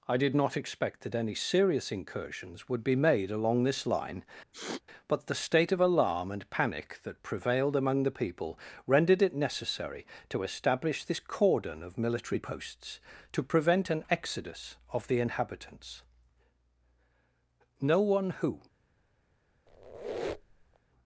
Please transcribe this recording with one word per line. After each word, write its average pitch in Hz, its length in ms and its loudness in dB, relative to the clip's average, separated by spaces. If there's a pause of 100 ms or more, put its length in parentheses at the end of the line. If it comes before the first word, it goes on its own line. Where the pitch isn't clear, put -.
I 127 100 2
did 131 180 2
not 143 220 2
expect - 460 -4
that 107 120 -6
any 113 200 -2
serious 180 580 2
incursions 92 760 -8
would 120 120 -2
be 131 140 2
made 131 340 4
along 113 340 2
this 135 220 0
line, 90 380 -2 (840)
but 143 180 0
the 139 80 -4
state 165 380 4
of 180 80 2
alarm 107 500 4
and 101 200 -6
panic 92 520 -2
that - 200 -10
prevailed 131 540 0
among 135 260 2
the 135 80 2
people 87 480 -4 (280)
rendered 165 360 6
it 185 120 2
necessary 98 720 -4 (220)
to 107 140 -2
establish 131 600 -2
this - 160 -4
cordon 104 640 2
of 87 160 -10
military 117 420 -2
posts - 600 -10 (340)
to 139 100 0
prevent 170 460 4
an 160 200 -2
exodus - 680 -4 (160)
of - 160 -4
the 123 100 2
inhabitants. - 840 -6 (1800)
No 151 200 4
one 196 300 2
who - 300 -4 (2500)